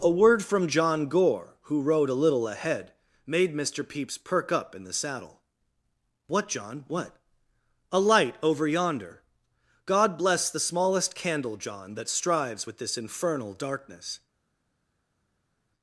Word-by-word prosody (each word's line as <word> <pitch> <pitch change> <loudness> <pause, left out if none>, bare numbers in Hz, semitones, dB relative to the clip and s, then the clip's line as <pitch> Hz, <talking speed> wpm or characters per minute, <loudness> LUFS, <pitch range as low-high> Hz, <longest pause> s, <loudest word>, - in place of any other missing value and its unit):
A 170 - +6
word 220 +5 +7
from 200 -4 +1
John 160 0 +2
Gore, 175 +6 +1
who 150 -2 -2
rode 150 -1 +3
a 130 - 0
little 130 -5 +3
ahead, 105 -2 -4 0.4
made 170 +3 +2
Mister 145 0 -3
Pepys 140 -2 -7
perk - - -2
up - - -1
in 95 - -14
the 90 -1 -15
saddle. - - -5 0.8
"What, - - -1
John, 130 +8 -7
what?" - - -6 0.7
"A 185 - +3
light 210 - +5
over 155 0 +2
yonder." 160 - -2 0.6
"God 195 -2 +4
bless 175 -1 +3
the 155 - -6
smallest 185 +3 +2
candle, 150 -12 -3
John, 100 0 -11
that 110 +2 -8
strives 140 - 0
with 115 - -13
this - - -3
infernal 120 - -4
darkness." 135 -6 -8
155 Hz, 140 wpm, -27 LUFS, 125-175 Hz, 0.8 s, word